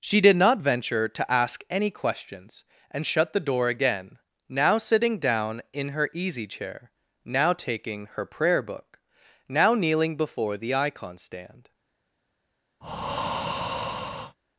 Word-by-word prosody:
She 210 - +4
did 200 -1 +9
not 200 +9 +6
venture 120 - 0
to - - -4
ask 120 -1 +3
any 200 +3 0
questions, - - -6 0.3
and 145 +2 -4
shut 160 0 +3
the 200 - +2
door 125 -6 0
again, 120 -6 -1 0.3
now 140 +11 +3
sitting 225 0 +3
down 110 - -1
in 140 0 -4
her 150 +1 -1
easy 170 - -4
chair, - - -10 0.4
now 140 +8 +3
taking 110 -10 -5
her 105 - -7
prayer - - +1
book, - - -13 0.5
now 155 - +5
kneeling 160 -6 +1
before 115 -9 -3
the 115 +6 -4
icon 135 -10 -3
stand. 90 +9 -10
140 Hz, 130 wpm, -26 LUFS, 115-175 Hz, 0.5 s, did